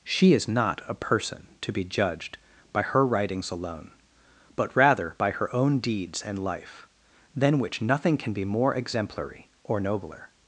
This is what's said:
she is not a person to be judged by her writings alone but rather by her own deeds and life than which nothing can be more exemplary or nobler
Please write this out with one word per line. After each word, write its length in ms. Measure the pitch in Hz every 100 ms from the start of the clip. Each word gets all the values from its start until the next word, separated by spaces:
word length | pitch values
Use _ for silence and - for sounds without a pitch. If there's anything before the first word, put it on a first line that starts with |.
she 300 | - - 185
is 140 | 151 -
not 340 | 113 107 - -
a 60 |
person 540 | 107 - 110 - - - -
to 100 | -
be 120 | 104
judged 540 | 92 - 95 82 - - _ - _
by 80 | 104
her 240 | - 135
writings 460 | 135 107 101 95 -
alone 400 | 87 87 80 76 - _ _ _ _ _
but 200 | - 107
rather 400 | 127 139 123 85 -
by 140 | 101
her 220 | - 104
own 240 | 123 139 139
deeds 420 | 117 107 87 -
and 180 | 104 98
life 480 | 95 85 - - - _ _ _ _
than 240 | 127 139 147
which 220 | 107 -
nothing 360 | 113 139 180 147
can 160 | -
be 120 | 104
more 300 | 98 107 131
exemplary 760 | 127 120 117 101 - 71 - - _
or 160 | - 107
nobler 520 | 98 104 80 73 - _